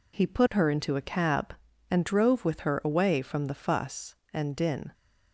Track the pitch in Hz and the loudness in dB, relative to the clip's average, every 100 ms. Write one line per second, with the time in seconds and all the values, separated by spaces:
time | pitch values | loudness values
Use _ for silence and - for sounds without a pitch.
0 | _ - 180 - 247 208 156 147 156 139 | _ -2 0 4 2 4 2 2 0 -4
1 | - 180 165 139 - - _ _ _ 180 | -2 -2 0 0 -4 -12 _ _ _ 0
2 | 170 202 226 254 165 160 156 143 151 156 | 2 2 4 2 0 -2 -2 -2 0 2
3 | 196 147 131 147 139 139 - 160 131 - | 2 0 -2 -4 -4 -4 -2 -2 -4 -12
4 | - _ _ 156 147 139 165 135 - - | -16 _ _ -6 -4 -2 -2 -2 -8 -16
5 | _ _ _ | _ _ _